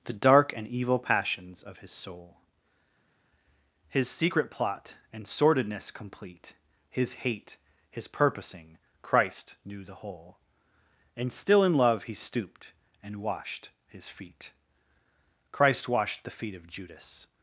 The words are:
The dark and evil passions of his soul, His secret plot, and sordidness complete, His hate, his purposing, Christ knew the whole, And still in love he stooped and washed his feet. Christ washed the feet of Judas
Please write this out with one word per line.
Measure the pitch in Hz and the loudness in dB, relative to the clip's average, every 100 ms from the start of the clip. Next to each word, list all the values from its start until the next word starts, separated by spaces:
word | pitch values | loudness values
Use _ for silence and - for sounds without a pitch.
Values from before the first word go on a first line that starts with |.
The | - | -10
dark | 104 131 139 143 117 | 2 8 8 8 -6
and | 104 | -6
evil | 123 123 127 | -4 0 0
passions | - 107 98 - 90 90 | 4 2 2 -8 -10 -16
of | 101 95 | -16 -16
his | 95 | -14
soul, | - - 90 87 87 _ _ _ _ _ _ _ _ _ _ _ _ _ _ _ | -14 -12 -14 -16 _ _ _ _ _ _ _ _ _ _ _ _ _ _ _ _
His | 139 123 | -2 -2
secret | - 165 165 123 | 0 0 0 -2
plot, | - 110 98 - - _ | -2 -2 -2 -12 -20 _
and | 113 101 | -14 -10
sordidness | - 151 143 107 104 - | 4 4 4 0 -6 -10
complete, | - 104 - 95 87 - _ _ _ _ | -14 -14 -14 -16 -16 -20 _ _ _ _
His | - 120 | -2 -2
hate, | - 127 107 - - _ _ _ | -2 -4 -4 -10 -20 _ _ _
his | - - | -14 -12
purposing, | - 143 104 - 90 80 80 _ _ | 2 2 2 -12 -14 -18 -20 _ _
Christ | - 123 98 - - - | 4 4 4 -4 -16 -16
knew | 101 101 | -12 -12
the | 95 92 | -12 -12
whole, | 104 87 87 - _ _ _ _ _ _ _ - | -12 -12 -18 -20 _ _ _ _ _ _ _ -6
And | 123 | -6
still | - - 202 | -4 4 6
in | 190 151 | 6 6
love | 120 110 | 6 4
he | - 104 | -2 -8
stooped | - 123 92 _ - _ _ _ | -4 -4 -4 _ -20 _ _ _
and | 104 104 | -10 -6
washed | 104 85 - - - _ _ | -4 -4 -8 -14 -16 _ _
his | 95 - | -16 -16
feet. | - 90 _ - _ _ _ _ _ _ _ _ _ _ | -14 -16 _ -20 _ _ _ _ _ _ _ _ _ _
Christ | - 139 123 - | 4 4 4 0
washed | 120 104 - | 0 0 -4
the | - | -12
feet | - 110 92 | -10 -10 -10
of | 82 | -14
Judas | 98 87 80 - - - _ | -14 -14 -16 -16 -16 -18 _